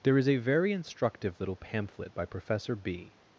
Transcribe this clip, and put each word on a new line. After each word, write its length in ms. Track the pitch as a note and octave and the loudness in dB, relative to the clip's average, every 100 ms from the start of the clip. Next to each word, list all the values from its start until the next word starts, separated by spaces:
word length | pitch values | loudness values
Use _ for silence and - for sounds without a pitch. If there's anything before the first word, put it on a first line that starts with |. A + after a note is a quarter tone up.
There 140 | C3+ C3+ | 6 6
is 100 | C3 | 6
a 100 | C3+ | 2
very 340 | A#2 D3 G3 | 4 2 2
instructive 680 | G3 D#3+ - A#2+ - G2+ E2+ | -2 -6 -2 -2 0 -6 -2
little 180 | F#2+ F#2 | -6 -6
pamphlet 560 | - A2 G#2 - - | -4 -4 -4 -8 -8
by 100 | - | -6
Professor 500 | F2 A#2 - G#2+ - | -6 -8 -2 -2 -2
B. 460 | A2 F#2+ F2+ F2 _ _ | -4 -4 -6 -10 _ _